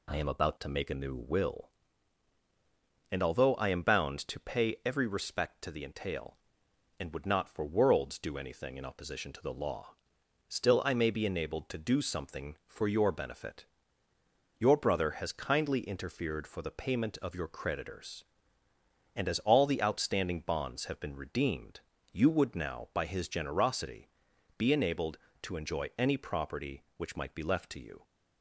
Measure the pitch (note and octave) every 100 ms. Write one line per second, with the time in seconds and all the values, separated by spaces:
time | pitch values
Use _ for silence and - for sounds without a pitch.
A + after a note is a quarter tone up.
0 | - D2 C#2+ C2+ D2+ - D2 C#2 C#2+ C#2+
1 | C2+ B1+ A#1+ F2+ E2+ - - _ _ _
2 | _ _ _ _ _ _ _ _ _ _
3 | _ F#2+ F2 F#2+ C3+ - G2+ F2+ E2+ G#2
4 | D2 C#2 - - - A#2+ A2+ - B2 C#3
5 | A#2+ G2 - - F2 _ - D#2 C#2 -
6 | G2 D2 - _ _ _ _ _ _ _
7 | F#2 D#2 F2 G2 - - D2+ F2+ C3 F2
8 | C#2 - E2 C#2 C2+ - C2 C2 C2+ -
9 | D2 C#2+ - - C#2+ C2 D2 A1+ G1+ _
10 | _ _ _ _ _ - B2 A#2+ C#3 B2
11 | A2+ G#2+ G#2 F2 D#2 D#2+ - E2 E2 C#3
12 | - - - C#2 C#2+ - _ - G#2+ G#2+
13 | G#2 D2+ C2 - - - - _ _ _
14 | _ _ _ _ _ _ A#2 D3 A#2 E2+
15 | D#2 - F2 - - D3 D3 C3+ - F#2
16 | F2+ - E2 D#2 D2+ - D#2 - - B2
17 | A2 - F2+ F2+ E2 - F2 C#2+ B1+ -
18 | - - _ _ _ _ _ _ _ _
19 | _ - F2+ E2+ G#2 B2 C#3+ C#3 G#2 G#2
20 | - G2 F2+ E2+ - D#2+ C2 B1 - D#2
21 | D#2 C#2 C#2 - C#3 C#2 A1 - _ _
22 | _ - C3+ D#3+ B2+ F2 D2 A#1+ - -
23 | E2 F#2+ E2+ F2 D2 D#2+ B2 - C2+ A1+
24 | - _ _ _ _ _ A#2 D3+ F#2+ E2
25 | D#2+ - _ _ - E2+ D#2 D#2 C#2+ -
26 | B2+ C#3+ - E2+ D2+ D2 C#2+ C#2 _ -
27 | E2+ - C#2+ - D#2 F2+ - - A1+ G1+
28 | _ _ _ _